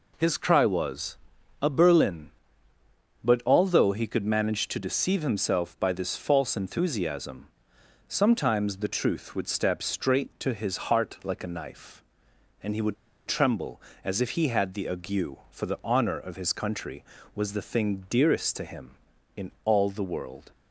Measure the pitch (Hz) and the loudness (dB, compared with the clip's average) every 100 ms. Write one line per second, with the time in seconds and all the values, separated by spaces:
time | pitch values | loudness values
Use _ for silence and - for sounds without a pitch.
0 | _ _ 165 - - 160 120 90 76 67 | _ _ 0 0 4 6 6 2 -2 -4
1 | - - - - _ - 147 139 175 175 | -12 -14 -20 -20 _ -4 -2 4 6 6
2 | 117 85 76 _ _ _ _ _ _ _ | 4 -2 -14 _ _ _ _ _ _ _
3 | _ _ 117 120 127 143 190 170 101 101 | _ _ 2 4 6 4 6 4 4 2
4 | 113 110 101 107 107 107 - 107 95 - | 0 0 0 0 0 -2 -4 -4 -4 -2
5 | - 190 151 101 - 92 87 - 95 90 | 0 0 0 -2 0 0 0 0 0 0
6 | 90 - - 139 135 110 95 - 175 117 | -4 -6 2 2 2 -4 -4 -2 -2 -2
7 | 82 71 73 65 - _ _ _ _ _ | -4 -4 -10 -14 -18 _ _ _ _ _
8 | _ - 214 233 135 107 104 95 104 - | _ 2 2 4 2 2 0 -2 -4 0
9 | 120 85 - 98 92 - 101 90 - - | -2 -2 -6 -6 -4 0 0 0 -4 -4
10 | 131 131 - _ 135 107 104 - - 113 | 0 0 0 _ -4 -2 -4 -4 0 2
11 | 110 - 92 92 90 85 73 - - - | 0 -6 -6 -6 -6 -8 -10 -14 -20 -20
12 | _ _ _ _ _ _ 107 107 107 104 | _ _ _ _ _ _ -6 -2 -2 -4
13 | _ _ - - 135 107 71 62 - - | _ _ -8 2 2 2 -4 -10 -20 -8
14 | 95 98 123 - 151 117 98 98 80 90 | -4 -2 -2 0 0 2 0 -2 -4 -6
15 | 85 101 78 67 - - 92 92 107 123 | -2 -2 -2 -6 -18 -8 -6 -4 0 2
16 | 110 78 92 87 87 - 104 107 - 69 | 2 -2 -6 -6 -6 -4 -4 -4 -8 -10
17 | - - - - 104 101 - 117 107 98 | -16 -20 -14 -4 -4 -4 -2 -2 0 -4
18 | 95 120 160 117 - - 82 78 65 - | -2 2 2 2 -2 -6 -10 -10 -14 -20
19 | _ _ _ - 95 _ - 104 101 101 | _ _ _ -10 -10 _ 2 2 2 -2
20 | 95 80 67 69 - _ _ | -4 -4 -8 -12 -18 _ _